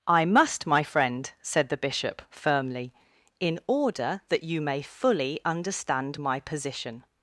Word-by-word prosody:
'I 170 -2 +6
must, 275 - +5
my 145 -2 +5
friend,' 130 -2 0
said 150 -5 +2
the 145 - -1
bishop, 135 0 -2
firmly, 130 -4 -1 0.5
'in 170 -2 0
order 250 -6 0
that - - +2
you 165 0 -3
may 140 -2 -2
fully 155 - 0
understand 165 -5 -2
my 135 -3 -1
position. 135 -4 -7
145 Hz, 140 wpm, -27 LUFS, 135-170 Hz, 0.5 s, I